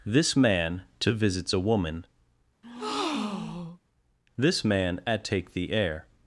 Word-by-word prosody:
This 145 +10 +4
man 90 -9 +3 0.2
to 100 - +4
visits 100 -5 0
a 95 - +2
woman. 90 -5 -1 2.3
This 165 +9 +3
man 95 -4 +1
at 110 -2 -1
take 95 -4 -3
the 90 -1 -4
air. 95 -8 -1
100 Hz, 115 wpm, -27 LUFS, 90-110 Hz, 2.3 s, This